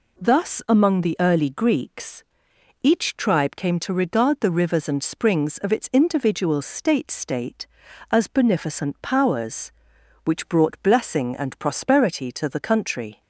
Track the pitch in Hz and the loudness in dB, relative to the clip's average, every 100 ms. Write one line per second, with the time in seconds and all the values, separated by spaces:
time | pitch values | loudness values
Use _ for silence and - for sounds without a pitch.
0 | _ _ 190 277 359 - - 220 202 190 | _ _ 2 2 0 -10 2 4 4 2
1 | 175 - 180 170 143 139 233 156 - - | 0 0 2 2 0 0 0 0 -4 -14
2 | - - _ _ _ _ _ _ 269 349 | -18 -18 _ _ _ _ _ _ 0 2
3 | - - 226 160 143 - 180 175 - 180 | -2 -4 0 2 0 -2 -2 -2 -2 -2
4 | 180 220 254 294 190 170 175 165 151 143 | 0 2 2 2 0 0 0 0 -2 -4
5 | - - 226 170 147 - 175 214 - 262 | -4 -2 0 0 -2 -4 -4 -4 0 2
6 | 330 302 220 190 175 147 - - - 294 | 2 2 0 0 -2 -2 -4 -6 0 0
7 | - - - 127 120 - - _ - - | -2 -12 -6 -6 -6 -12 -20 _ -20 -20
8 | - 226 208 - 247 180 156 - 139 - | 0 0 2 2 2 2 -2 -6 -6 -6
9 | - 262 269 127 113 - - _ _ _ | -2 0 2 0 -4 -10 -16 _ _ _
10 | _ _ - 165 - 165 156 - 196 240 | _ _ -4 -4 0 2 2 2 2 2
11 | - 156 123 127 135 - 147 - - 285 | 2 -4 -4 -4 -6 -4 -6 -4 2 2
12 | 214 - 127 - 147 - - 226 190 - | 2 -2 -8 -4 -4 -4 0 -2 0 -8
13 | 110 107 | -8 -12